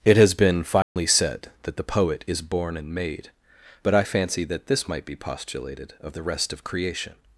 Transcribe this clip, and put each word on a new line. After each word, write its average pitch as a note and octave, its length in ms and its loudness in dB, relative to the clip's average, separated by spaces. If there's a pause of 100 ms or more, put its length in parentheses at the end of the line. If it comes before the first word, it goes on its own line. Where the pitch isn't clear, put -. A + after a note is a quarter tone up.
"It G#2+ 140 8
has G#2 160 8
been F2 300 4
finely F#2+ 420 0
said - 460 0 (120)
that - 140 -8
the F#2 60 -6
poet F2 420 0
is E2 160 -4
born E2+ 340 -4
and D#2 180 -10
made, E2+ 360 -8 (540)
but G2 100 2
I G2+ 120 6
fancy F2+ 400 -2
that D#2+ 220 -6
this - 200 0
might D#2 180 -6
be C#2+ 120 -12
postulated C2 840 -10
of D#2+ 120 -12
the E2 100 -12
rest D#2+ 300 -4
of D#2 100 -12
creation. F2+ 520 -6 (240)